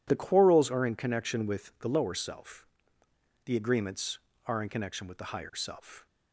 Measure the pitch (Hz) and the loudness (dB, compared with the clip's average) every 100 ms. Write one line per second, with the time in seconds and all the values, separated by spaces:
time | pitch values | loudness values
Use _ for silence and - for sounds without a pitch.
0 | - 135 - 190 190 165 127 127 127 110 | 0 0 4 6 8 8 6 0 -2 -2
1 | 127 117 - 117 107 101 - _ 117 151 | -2 -2 -2 -2 -2 -4 -6 _ -2 0
2 | 107 87 - - - - _ _ _ _ | 0 -4 -8 -10 -16 -20 _ _ _ _
3 | _ _ _ _ - 120 110 123 98 101 | _ _ _ _ -4 -2 2 0 0 -6
4 | - - _ _ - 113 104 117 98 - | -8 -10 _ _ -6 -4 -4 -6 -6 -8
5 | 92 92 101 95 76 - - 78 - - | -12 -12 -10 -10 -10 -10 -10 -12 -18 -20
6 | _ _ _ | _ _ _